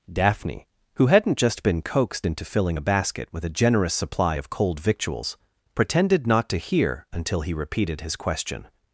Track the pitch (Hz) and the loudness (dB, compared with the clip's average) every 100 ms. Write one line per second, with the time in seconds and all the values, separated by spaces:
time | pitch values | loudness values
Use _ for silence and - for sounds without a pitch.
0 | - 85 98 107 - 55 - _ _ - | -6 2 2 2 -6 -8 -16 _ _ 0
1 | 131 196 - 139 120 - 107 82 - 143 | 6 6 4 2 0 2 0 0 0 0
2 | 120 - 90 78 80 107 90 80 76 98 | 0 -2 -4 -4 -2 0 0 0 0 0
3 | 92 - 62 87 82 80 117 113 87 - | 0 -6 -8 -6 -6 2 4 4 2 -2
4 | 82 - 87 76 - - 98 76 82 107 | -4 0 0 0 -6 -2 -2 0 -2 -2
5 | - 62 58 - _ _ _ - 113 165 | -4 -6 -8 -12 _ _ _ -2 0 2
6 | 190 185 117 113 - 87 - 180 85 62 | 4 2 4 2 2 -6 0 0 0 -2
7 | - 85 82 90 78 80 73 - 90 76 | -8 -8 -4 -4 -2 -4 -4 -2 -2 -4
8 | 80 - - 78 - 57 - _ _ | -8 -6 -4 -4 -6 -10 -14 _ _